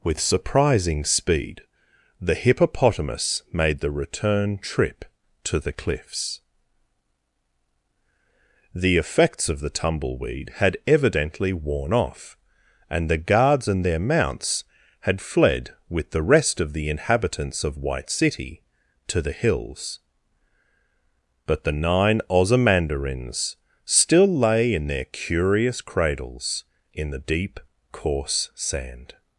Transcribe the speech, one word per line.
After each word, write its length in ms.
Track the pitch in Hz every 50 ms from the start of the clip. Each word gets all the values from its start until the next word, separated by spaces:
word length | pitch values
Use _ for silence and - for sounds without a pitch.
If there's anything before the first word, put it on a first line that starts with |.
| _
With 160 | - - -
surprising 840 | - - - - - - - 135 143 147 135 104 87 87 78 76 71
speed 560 | - - - - - 85 73 62 - - - _ _ _ _ _ _ _ _ _ _ _ _
the 140 | 92 87 78
hippopotamus 1080 | - - 120 123 - 175 - - - 135 117 98 - 78 67 58 60 - - - - _ _ -
made 280 | 85 80 78 76 67
the 100 | - 73
return 680 | 73 71 69 _ - - - 107 104 101 101 101 101
trip 480 | 95 - - - - 104 - - _ - - _ _ _ _ _ _ _
to 160 | - - 78
the 140 | - 73 -
cliffs. 680 | - - 104 71 64 - - - - - - - - _ _ _ _ _ _ _ _ _ _ _ _ _ _ _ _ _ _ _ _ _ _ _ _ _ _ _ _ _ _ _ _ _ _ _ _ _ _ _ _ _ _ _ _ _ _ -
The 240 | 90 92 92 90
effects 500 | 82 78 - - - 165 156 - - - -
of 120 | 78 69
the 100 | 73 71
tumbleweed 840 | - - - 82 80 76 69 64 64 62 60 58 60 67 - - -
had 220 | - 101 95 87 - _
evidently 680 | 123 151 156 - 113 - 76 73 76 - - 95 95
worn 400 | 95 82 73 73 73 71 69 73
off 460 | 107 120 92 64 - - - - - _ _ _ _ _ _ _ _ _ _ _
and 200 | - 87 82 78
the 80 | 85 80
guards 500 | 82 - 101 110 131 139 147 135 - 107
and 160 | 98 92 90
their 160 | 90 82 80
mounts 640 | 92 120 160 165 101 69 64 - - - - - - _ _ _ _ _ _ _
had 200 | - 95 95 95
fled 540 | - - - 170 160 98 67 62 60 - - _ _ _
with 220 | 85 82 76 _
the 100 | - 80
rest 400 | 80 95 139 160 147 - - -
of 100 | 87 76
the 160 | 73 78 76 76
inhabitants 720 | 76 76 - - 117 120 - - - - 73 69 - -
of 140 | - 76 69
White 340 | 71 69 69 65 65 - -
City 520 | - - 160 151 - - - 65 - _ _ _ _ _ _ _ _ _ _ -
to 120 | - 90
the 120 | 76 -
hills. 680 | 76 - - 113 85 60 55 57 - - - - - - _ _ _ _ _ _ _ _ _ _ _ _ _ _ _ _ _ _ _ _ _ _ _ _ _ _ _ _ _
But 180 | - 78 - -
the 80 | 78
nine 500 | 73 73 78 85 90 92 98 107 110 110 - _
Ozamandarins 1300 | 92 90 92 95 123 127 123 110 95 90 82 76 76 69 69 67 65 64 62 62 - - - - - _ _ _ _ _ _
still 440 | - - - - - 156 170 196 202
lay 460 | 180 139 117 110 110 113 120 123 107
in 120 | 80 76
their 180 | 73 71 65 65
curious 800 | _ - - - - 85 82 90 95 101 107 117 123 120 -
cradles 840 | - - - 90 85 78 71 65 65 64 60 60 - - - - _ _ _ _ _ _ _
in 160 | 73 76 73
the 100 | 69 65
deep 400 | - - 78 82 95 98 _ - - _ _ _ _ _
coarse 580 | - - - 78 71 69 69 - - - - - _
sand. 640 | - - - - 69 64 64 62 60 64 - - _ _ _ _